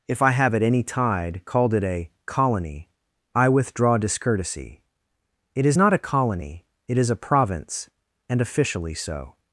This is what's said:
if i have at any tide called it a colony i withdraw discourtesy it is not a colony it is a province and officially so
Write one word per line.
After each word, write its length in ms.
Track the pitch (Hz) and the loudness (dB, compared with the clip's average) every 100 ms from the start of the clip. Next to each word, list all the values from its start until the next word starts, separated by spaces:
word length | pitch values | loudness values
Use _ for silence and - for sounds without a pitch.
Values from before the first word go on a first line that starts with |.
| - | -6
if 140 | 120 | 2
i 100 | 135 | 2
have 220 | 127 131 | 4 2
at 100 | 110 | 4
any 200 | 113 123 | 2 2
tide 580 | 117 - 120 95 85 90 | 0 -2 0 0 -4 -8
called 280 | - 123 123 | -2 0 2
it 100 | 110 | 0
a 260 | 95 90 85 _ | 0 -4 -8 _
colony 640 | - - 135 104 82 73 - _ _ _ _ | -8 -2 0 0 -4 -10 -16 _ _ _ _
i 140 | 113 127 | 2 4
withdraw 480 | 135 123 - 120 117 | 4 0 0 2 2
discourtesy 840 | 104 - 123 104 90 76 60 - _ _ _ _ _ _ _ | 0 -2 0 -2 -2 -10 -12 -18 _ _ _ _ _ _ _
it 100 | - | 0
is 120 | 139 | 2
not 180 | 143 202 | 4 4
a 60 | 190 | 2
colony 640 | - 139 123 90 73 82 _ _ - | 0 0 0 -2 -6 -14 _ _ -2
it 100 | 123 | 0
is 140 | 120 | 0
a 40 | |
province 760 | 113 - 143 113 85 - - - _ _ _ - | -2 2 2 2 -2 -6 -12 -12 _ _ _ -4
and 120 | 123 | -2
officially 540 | 120 - 110 95 82 | 0 0 0 -2 -6
so 400 | 78 - 76 67 _ _ | -8 -8 -8 -10 _ _